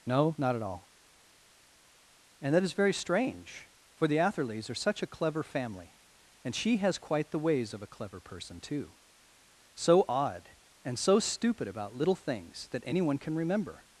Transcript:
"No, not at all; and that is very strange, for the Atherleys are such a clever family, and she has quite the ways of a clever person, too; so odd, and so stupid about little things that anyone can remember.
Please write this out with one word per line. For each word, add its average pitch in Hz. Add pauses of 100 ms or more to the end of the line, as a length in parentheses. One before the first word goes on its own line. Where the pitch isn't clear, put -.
"No, 147
not 127
at 113
all; 95 (1500)
and 147
that 185
is 180
very 202
strange, - (240)
for -
the 151
Atherleys 135
are 123
such -
a 175
clever 156
family, 104 (460)
and 123
she 226
has 190
quite 151
the 165
ways 147
of 104
a 101
clever 98
person, 87
too; 110 (840)
so 175
odd, 123 (340)
and 123
so 196
stupid 220
about 104
little 165
things 98
that 123
anyone 147
can 156
remember. 165 (160)